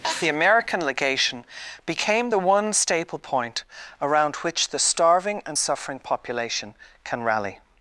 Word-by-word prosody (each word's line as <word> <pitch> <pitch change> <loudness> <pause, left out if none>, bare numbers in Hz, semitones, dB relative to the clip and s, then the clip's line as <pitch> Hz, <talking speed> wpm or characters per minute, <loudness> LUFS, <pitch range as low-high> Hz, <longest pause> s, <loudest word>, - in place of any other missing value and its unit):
The 170 - +2
American 180 +5 +3
Legation 135 -2 0 0.4
became 215 +8 0
the 210 -4 +2
one 200 +3 +2
staple 165 -5 +1
point 120 -5 -4 0.4
around 150 0 +1
which 170 -1 -1
the - - -6
starving 185 +4 +3
and 155 -3 -2
suffering 140 -1 -1
population 115 -4 -5 0.3
can 120 - -6
rally. 110 -4 -2
150 Hz, 130 wpm, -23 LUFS, 130-185 Hz, 0.4 s, American